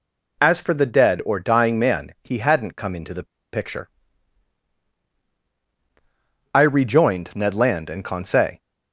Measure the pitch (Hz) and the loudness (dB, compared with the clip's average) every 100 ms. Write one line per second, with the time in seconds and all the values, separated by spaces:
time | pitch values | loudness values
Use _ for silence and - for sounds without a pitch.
0 | _ _ _ _ 147 180 - 151 135 135 | _ _ _ _ 2 2 -2 0 2 4
1 | 117 90 - 101 90 117 117 113 123 85 | 4 2 -4 -4 2 2 2 2 0 -2
2 | 69 _ _ 123 127 151 104 - 104 87 | -6 _ _ -4 0 0 -2 -8 -8 -8
3 | 80 87 - _ _ 113 - - - _ | -10 -12 -12 _ _ -8 -6 -12 -14 _
4 | _ _ _ _ _ _ _ _ _ _ | _ _ _ _ _ _ _ _ _ _
5 | _ _ _ _ _ _ _ _ _ _ | _ _ _ _ _ _ _ _ _ _
6 | _ _ _ _ _ 135 151 139 123 139 | _ _ _ _ _ 2 4 2 2 4
7 | 147 92 85 101 104 101 127 87 80 85 | 2 -2 -8 -4 -2 0 0 0 -6 -10
8 | 98 90 92 131 98 - _ _ _ | -8 -8 -2 0 0 -6 _ _ _